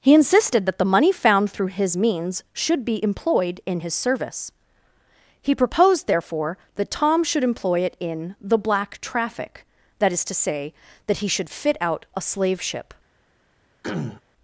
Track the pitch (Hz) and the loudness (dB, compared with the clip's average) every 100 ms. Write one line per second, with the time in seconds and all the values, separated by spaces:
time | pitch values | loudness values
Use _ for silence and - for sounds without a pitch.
0 | 269 311 277 392 - 226 190 - 190 190 | 8 8 8 4 4 0 0 0 2 4
1 | 330 381 233 202 202 - 190 190 196 175 | 4 4 4 4 2 -2 -4 -2 -2 0
2 | 226 170 175 185 _ - - 320 226 220 | 0 0 -4 -8 _ -8 -2 -2 0 -2
3 | 214 196 - 269 175 180 - 175 165 - | -2 -2 0 0 0 -6 -6 -6 -4 -4
4 | 247 254 123 - - _ _ _ _ _ | -2 -2 -4 -8 -16 _ _ _ _ _
5 | _ _ _ _ - 277 247 - 381 359 | _ _ _ _ -4 0 0 4 4 4
6 | - 165 - 160 156 185 _ - 202 - | 0 -2 -2 -6 -4 -6 _ -6 -6 0
7 | 302 330 320 302 247 226 190 175 180 - | 2 2 0 0 0 -2 -2 0 -2 -4
8 | 170 160 170 202 202 220 214 202 202 - | -8 -6 -10 -12 -2 -2 0 -2 -4 -12
9 | - 240 226 - - - _ _ _ _ | -6 -4 -4 -6 -12 -14 _ _ _ _
10 | 196 175 - 180 - 147 143 _ - - | 0 0 -6 -4 -4 -4 -8 _ -20 -12
11 | - 196 202 - 175 - 294 285 170 160 | -4 -2 -2 -4 -6 -2 -2 0 -2 -4
12 | - 190 - 196 190 185 - 135 - - | -6 -8 -8 -2 -2 -2 -6 -10 -12 -20
13 | _ _ _ _ _ _ _ _ - 196 | _ _ _ _ _ _ _ _ -8 -6
14 | 73 - _ _ | -8 -12 _ _